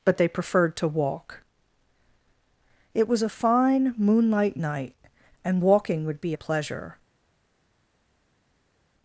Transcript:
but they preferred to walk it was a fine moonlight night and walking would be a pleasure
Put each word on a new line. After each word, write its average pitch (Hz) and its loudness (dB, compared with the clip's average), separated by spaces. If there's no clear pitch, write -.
but 180 2
they 170 2
preferred 170 0
to 170 -2
walk 151 -6
it 220 2
was 226 0
a 220 -2
fine 254 2
moonlight 214 2
night 147 -6
and 185 0
walking 180 2
would 151 -6
be 165 -4
a 156 -4
pleasure 151 -8